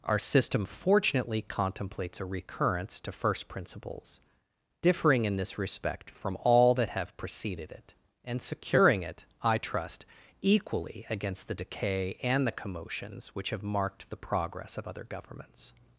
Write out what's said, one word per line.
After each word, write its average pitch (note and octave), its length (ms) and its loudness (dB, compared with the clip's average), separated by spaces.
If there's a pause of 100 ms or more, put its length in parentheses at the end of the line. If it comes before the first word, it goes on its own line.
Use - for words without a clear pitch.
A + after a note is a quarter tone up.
Our G#2+ 160 4
system - 460 4
fortunately B2 760 2
contemplates F#2+ 800 -4
a F#2+ 60 -4
recurrence F#2+ 760 -2
to G2+ 100 -8
first - 360 -2
principles, - 720 -10 (600)
differing D3 440 6
in G2+ 100 2
this F#2+ 220 -2
respect - 520 -4
from - 300 -6
all B2 360 6
that A#2+ 160 0
have - 260 -4
preceded E2+ 540 -6
it, - 240 -18 (280)
and A#2+ 180 -4
securing C#3 600 4
it, E2 240 -8 (160)
I A2+ 160 4
trust, - 480 -4 (340)
equally A2+ 720 0
against G2+ 400 -4
the - 40 -2
decay F#2+ 680 -2
and C3 240 2
the A2 40 0
commotions G2+ 760 -8
which - 200 -6
have G2+ 140 -4
marked G2+ 460 -2
the - 80 -8
progress F#2 600 -4
of - 100 -8
other - 160 -10
governments. - 680 -14 (240)